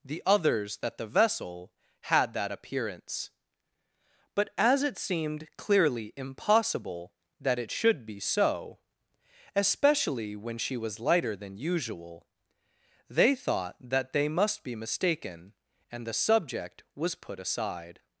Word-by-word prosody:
The 145 +4 -7
others 150 - +3
that - - -5
the 115 - -6
vessel 90 - +1 0.3
had - - +4
that - - -2
appearance; - - -5 1.0
but 205 +1 +1
as 265 +4 +5
it 290 -2 -1
seemed 155 -4 -3
clearly 150 - +2
impossible 135 - 0 0.3
that 125 -2 +1
it 120 - -5
should 225 - +2
be 105 -2 -11
so, 200 - 0 0.8
especially 200 - +3
when 115 +3 -7
she 130 +3 -2
was 110 -2 -5
lighter 125 -3 +2
than 100 0 -12
usual, 100 - -4 0.8
they 275 +4 +5
thought 90 - -3
that 130 +1 -1
they 145 +1 +2
must 205 +7 +1
be 125 - -6
mistaken, 110 - -3 0.4
and 120 -1 -9
the 115 - -4
subject 195 - +1
was - - -1
put - - -11
aside. 85 0 -4
130 Hz, 130 wpm, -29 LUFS, -, 1.0 s, as